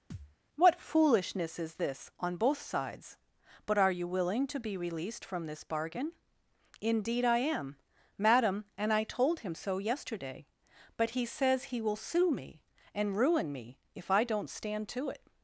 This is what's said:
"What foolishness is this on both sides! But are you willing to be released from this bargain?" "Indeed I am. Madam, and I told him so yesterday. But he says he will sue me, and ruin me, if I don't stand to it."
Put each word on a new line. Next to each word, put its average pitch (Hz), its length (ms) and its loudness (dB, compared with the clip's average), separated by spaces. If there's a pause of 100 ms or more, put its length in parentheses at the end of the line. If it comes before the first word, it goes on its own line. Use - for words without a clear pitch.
(560)
"What 339 240 6
foolishness 208 760 2
is 165 160 -4
this 143 440 -4
on 180 160 0
both 247 260 0
sides! - 540 -6 (500)
But 208 120 2
are 190 140 6
you 175 140 -2
willing 185 420 0
to 277 120 -6
be 214 160 -4
released 175 480 -4
from 170 220 -6
this 151 180 -8
bargain?" 165 480 -4 (720)
"Indeed 226 420 0
I 240 140 2
am. 240 400 -2 (400)
Madam, 208 480 4 (100)
and 214 160 -2
I 214 120 2
told 285 380 0
him 175 120 -4
so 190 240 -4
yesterday. 202 680 -6 (500)
But 233 140 0
he 240 160 -2
says 262 380 0
he 240 160 -4
will 214 140 0
sue 349 360 2
me, 139 320 -4 (320)
and 202 200 0
ruin 240 360 2
me, 123 260 -10 (160)
if - 160 -12
I 202 140 4
don't 214 260 -2
stand 208 400 -6
to 269 200 -4
it." - 120 -10 (220)